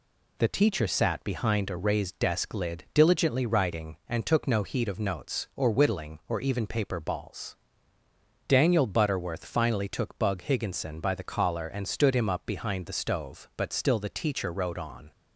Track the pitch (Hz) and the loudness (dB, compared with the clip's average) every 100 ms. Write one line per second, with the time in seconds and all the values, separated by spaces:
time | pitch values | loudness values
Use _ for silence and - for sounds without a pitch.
0 | _ _ _ _ 113 - 214 - 104 - | _ _ _ _ 0 4 2 4 -2 2
1 | 95 82 - 90 117 104 98 87 101 107 | 2 2 -4 0 2 2 0 -2 2 2
2 | 92 _ 95 85 - 107 87 85 - - | 0 _ 0 0 -4 -4 -4 -4 -2 4
3 | 160 175 160 120 120 104 92 82 80 78 | 6 6 2 0 2 2 2 -2 -8 -12
4 | - 120 - 160 - 113 101 127 107 92 | -4 -4 2 2 4 0 0 -2 -2 -2
5 | 104 90 - - - - 127 107 143 90 | -4 -4 -6 -8 -8 0 2 4 2 2
6 | 76 80 _ 110 131 120 107 - - 87 | -6 -12 _ -2 0 0 -2 -2 -2 -4
7 | 80 78 - - - - _ _ _ _ | -2 -4 -6 -14 -16 -16 _ _ _ _
8 | _ _ _ _ - 131 165 175 123 92 | _ _ _ _ 2 4 6 4 2 2
9 | 104 95 87 80 - 123 117 107 101 - | 2 0 -2 -8 -4 0 0 0 -2 -4
10 | 107 - 107 92 - 127 104 - 80 78 | -6 0 0 0 -2 -2 -2 -6 -8 -4
11 | 95 95 - - 92 85 80 101 101 - | -4 -4 -4 0 0 0 -6 -6 -6 2
12 | 139 123 107 90 - 95 107 95 87 - | 2 4 0 -2 -4 -4 -2 -4 -4 -6
13 | - 90 71 71 - - 98 - - 113 | -4 -4 -4 -14 -16 -6 -4 -2 0 0
14 | 98 - 156 135 92 90 90 85 78 - | 0 -4 -4 -4 -4 -2 -4 -4 -8 -10
15 | 76 _ _ | -18 _ _